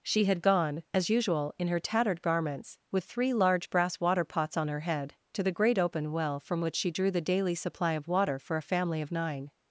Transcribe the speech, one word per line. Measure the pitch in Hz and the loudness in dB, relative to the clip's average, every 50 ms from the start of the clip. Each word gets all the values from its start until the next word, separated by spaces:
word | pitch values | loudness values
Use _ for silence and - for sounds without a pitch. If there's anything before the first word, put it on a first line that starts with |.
| _ | _
She | - - 214 214 | 0 2 2 4
had | 190 190 175 | 4 2 2
gone, | - 196 196 180 165 151 147 165 - _ - | 4 4 4 4 2 0 -2 -6 -8 _ -2
as | 190 180 - | -2 0 2
usual, | 214 240 - 208 170 151 147 147 - - | 0 2 2 2 0 0 0 -4 -4 -2
in | 175 | -2
her | 175 175 175 | 0 0 -2
tattered | - - - 226 240 220 180 170 | -2 0 0 2 2 2 0 0
garments, | - 170 165 165 160 151 143 - - - - _ _ _ | 0 0 2 2 0 -2 -4 -6 -10 -14 -20 _ _ _
with | - 190 - | -2 -2 -2
three | - - 240 254 262 254 | -2 -2 0 0 2 4
large | 226 190 185 185 180 - - | 4 4 4 4 2 0 0
brass | - 180 175 180 - - | 0 2 2 0 -2 0
water | 175 175 185 185 165 | 2 2 2 2 0
pots | _ - 170 156 156 - | _ 0 -2 -2 0 -2
on | 165 156 | -2 -2
her | 151 147 147 | 0 -2 -4
head, | 156 170 160 147 143 - - _ _ _ - | -2 -2 -2 -2 -4 -6 -10 _ _ _ -6
to | - 180 | -2 -2
the | 190 | -2
great | 180 - 214 233 240 | 0 2 2 2 4
open | 202 175 175 - 160 151 151 | 2 0 0 0 -4 -4 -2
well | 151 165 160 151 143 143 | -2 -2 -2 -2 -4 -6
from | _ - 180 165 | _ -4 -4 -2
which | 170 160 - | -2 -2 -2
she | - - 175 | -2 -4 -4
drew | 160 - 190 196 | -2 0 0 0
the | 180 175 | 0 0
daily | 156 - 180 190 196 180 175 | 0 0 0 0 0 -2 -2
supply | - - 180 - - 180 165 160 | -2 -4 -6 -4 -2 -2 -2 -2
of | 156 143 | -2 -2
water | 165 175 190 202 180 135 135 | -2 0 0 0 0 -2 -6
for | - - 165 | -4 -4 -4
a | 160 151 | -4 -2
family | - 180 180 180 170 160 156 | -2 -2 -2 0 0 -2 -2
of | 151 147 | -4 -4
nine. | 170 165 165 160 147 139 139 143 _ _ _ _ | -4 -4 -2 -4 -4 -6 -10 -12 _ _ _ _